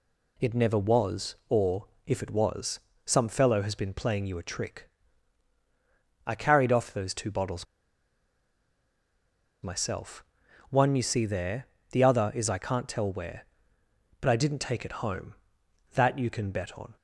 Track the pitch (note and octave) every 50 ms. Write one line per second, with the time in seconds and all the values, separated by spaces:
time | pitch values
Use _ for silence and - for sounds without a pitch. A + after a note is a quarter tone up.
0 | _ _ _ _ _ _ _ - - A#2+ A2 A#2+ A#2 A2 A2+ G#2+ G2 G#2 A2+ B2
1 | G#2 F#2+ F#2+ G2 - - - _ _ _ B2+ G#2+ G2 F#2 F2+ F#2 - _ _ _
2 | _ - B2 - - - G#2 G#2+ A2 F#2+ - - - - - - _ _ _ _
3 | _ - - C#3 A#2+ A2 - - C3+ B2+ A2+ G2+ G2+ G#2 G#2 - G#2+ F#2+ F#2+ -
4 | - B2 G#2+ G2+ G2 F#2+ F#2 E2+ E2+ - - - A2 F2 _ - - _ _ _
5 | _ _ _ _ _ _ _ _ _ _ _ _ _ _ _ _ _ _ _ _
6 | _ _ _ _ _ A#2+ A2+ - - D3 D3+ D3 B2+ A#2+ B2 A#2+ - - - G#2
7 | F#2+ F#2+ - - - A2 G2+ G2+ F#2+ F#2 F2 F2+ - _ _ _ _ _ _ _
8 | _ _ _ _ _ _ _ _ _ _ _ _ _ _ _ _ _ _ _ _
9 | _ _ _ _ _ _ _ _ _ _ _ _ - F#2 F2+ - - - G#2 F2+
10 | - - - - - _ _ _ _ _ - - - - C3 C3+ C#3 C#3 C#3 C3
11 | A2+ - - C3 A2+ G2+ G#2 F#2 F2 F2+ G2+ B2+ - _ _ _ _ _ - B2
12 | B2+ C3 B2+ A#2+ G#2 G#2+ - B2+ G#2+ A#2 A2 G#2+ - - B2+ B2 B2 - - A#2+
13 | G#2+ G2 F#2 G2 E2+ E2+ - - - _ _ _ _ _ _ _ _ _ _ _
14 | _ _ _ _ - C3+ A#2+ A#2 C#3 D3+ D3 C3 - - B2 A2 - - - -
15 | - A2 F#2 F2 E2 G2+ - _ _ _ _ _ _ _ _ _ _ _ - -
16 | B2 B2+ B2+ C#3 B2 A2+ - - G#2 G2 F#2 F#2 F2 - - - G#2 - A2 _